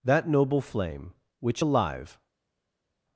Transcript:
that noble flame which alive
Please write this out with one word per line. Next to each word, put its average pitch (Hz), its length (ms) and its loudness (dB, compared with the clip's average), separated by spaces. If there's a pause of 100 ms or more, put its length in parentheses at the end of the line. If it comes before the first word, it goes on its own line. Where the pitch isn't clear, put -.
that 151 240 2
noble 139 340 2
flame 85 520 -6 (280)
which 120 200 -2
alive 92 600 -2 (960)